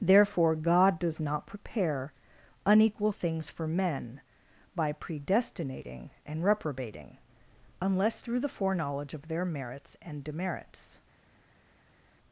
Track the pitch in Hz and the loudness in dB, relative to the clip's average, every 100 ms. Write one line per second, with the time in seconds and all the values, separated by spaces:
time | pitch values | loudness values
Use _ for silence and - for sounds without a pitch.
0 | 175 196 208 - 165 156 160 175 190 175 | 8 8 6 4 2 2 2 6 4 4
1 | 170 151 151 151 - 202 - 233 170 139 | -2 -2 -2 -4 -6 -16 -6 -2 0 0
2 | 139 _ _ - - _ - 214 220 - | -6 _ _ -20 -20 _ 4 6 6 2
3 | 208 - 165 160 160 - 156 170 185 139 | -2 0 -2 -2 -6 -6 -2 0 0 -2
4 | 120 131 _ _ _ _ _ 175 156 151 | -6 -14 _ _ _ _ _ -2 -2 -2
5 | - 151 139 208 240 - 143 135 123 127 | -8 -8 2 0 0 -6 -6 -6 -10 -12
6 | 123 - - 156 180 208 156 131 117 78 | -14 -16 -8 -2 0 2 -2 -4 -8 -10
7 | 71 - _ _ - - - - 196 185 | -16 -20 _ _ -20 -20 -20 -4 0 2
8 | 208 - - 240 269 - 190 185 143 143 | 2 0 -4 -2 -2 -2 -2 0 -2 -4
9 | 147 147 156 160 180 151 123 135 - - | -6 -10 -6 -4 -2 -4 -6 -10 -14 -16
10 | - 147 143 151 185 135 - - - - | -10 -8 -6 -4 -4 -4 -10 -18 -16 -18
11 | _ _ _ _ _ _ _ _ _ _ | _ _ _ _ _ _ _ _ _ _
12 | _ _ _ | _ _ _